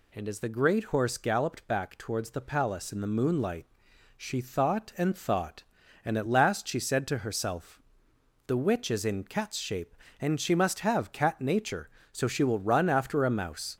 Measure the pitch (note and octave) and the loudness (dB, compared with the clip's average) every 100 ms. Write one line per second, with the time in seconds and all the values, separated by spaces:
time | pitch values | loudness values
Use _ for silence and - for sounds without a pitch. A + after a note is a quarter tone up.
0 | _ G#2+ G#2 G#2 A#2+ A2+ C#3+ G#3+ - C#3+ | _ -8 -8 -6 -6 2 4 4 2 2
1 | B2 - A#2 A2 D#3 - - G#2+ F#2 - | 2 0 0 2 0 -4 -2 -2 -2 -10
2 | - A2+ A2 C#3 B2+ D3 B2 F#2 - G#2 | -4 -4 -4 -8 -4 -2 0 -2 -6 -4
3 | G2+ A2 C#3 E3+ G2+ E2+ - _ _ _ | -2 2 2 2 -2 -4 -12 _ _ _
4 | _ _ - C3 B2+ - C#3 G#3 G#3+ - | _ _ -6 -6 -4 0 2 2 -4 -2
5 | F3+ F#3 - G2 E2 - _ _ _ - | 0 0 0 0 -2 -12 _ _ _ -10
6 | A#2+ A2 G#2+ B2 D#3 G3+ - B2 - C3+ | -2 -2 2 6 6 2 -4 -4 0 -2
7 | C3+ C3+ G#2+ - G#2+ F2 - - _ _ | 0 -4 -4 -4 -4 -6 -12 -20 _ _
8 | _ _ _ _ - B2 D#3 A#3+ - A2 | _ _ _ _ -2 0 2 0 0 -2
9 | G#2+ G2 F#2 - G#3+ - - F#2+ E2+ - | 0 -2 -4 -4 -4 -8 -6 -6 -8 -16
10 | - - C#3+ D#3 - F3 F#3 - G#3+ A3+ | -20 -6 -2 -2 2 2 2 0 0 0
11 | G#2 - D3+ - C3+ G3+ - F2+ D2 - | -2 0 0 0 0 0 -2 -10 -10 -20
12 | _ - B2 - C3+ A2 G2 B2 F3+ C3+ | _ -2 -2 2 2 2 2 2 4 2
13 | B2+ D3+ C3 A2 F2 D2+ - | 0 0 2 0 -4 -8 -10